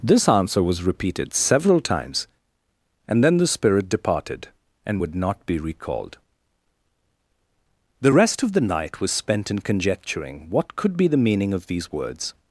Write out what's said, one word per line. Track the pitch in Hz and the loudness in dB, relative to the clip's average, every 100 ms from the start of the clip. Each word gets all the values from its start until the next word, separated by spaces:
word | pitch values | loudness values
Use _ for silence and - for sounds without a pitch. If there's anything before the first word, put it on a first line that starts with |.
This | 117 233 - | 4 4 6
answer | 107 92 104 | 4 2 0
was | 90 87 | 0 0
repeated | 90 - 95 - 71 | -2 -2 -4 -4 -6
several | - - 131 190 175 | -4 2 2 4 2
times, | - 85 62 - - _ _ _ _ _ _ _ - | 2 -4 -4 -10 -10 _ _ _ _ _ _ _ -2
and | 113 | 2
then | 143 175 | 4 4
the | |
spirit | 175 - 113 98 95 | 0 2 2 2 0
departed, | 110 - 78 - 65 - _ _ _ | -2 -2 -2 -4 -14 -14 _ _ _
and | - 101 | -6 -4
would | 85 | -4
not | 85 92 - - | -2 -4 -4 -4
be | 82 | -4
recalled. | 80 - - 58 50 - _ _ _ _ _ _ _ _ _ _ _ _ _ _ _ _ _ _ | -4 -8 -8 -8 -8 -18 _ _ _ _ _ _ _ _ _ _ _ _ _ _ _ _ _ _
The | 135 | 4
rest | 139 220 - | 6 4 2
of | 247 | -2
the | 190 | 0
night | 110 80 80 - | 0 0 -4 -4
was | 95 | -4
spent | - - 104 101 | -4 -2 -2 -2
in | 104 | -4
conjecturing | - 101 95 92 - 87 69 71 80 | -2 0 0 -2 -6 -8 -10 -14 -4
what | 117 - | -4 -4
could | - 208 175 | -4 -4 0
be | 180 | 2
the | 147 | 4
meaning | 117 101 98 | 4 2 0
of | 95 | -2
these | - 87 - | -4 -6 -6
words. | 76 60 64 - - _ | -6 -8 -8 -12 -12 _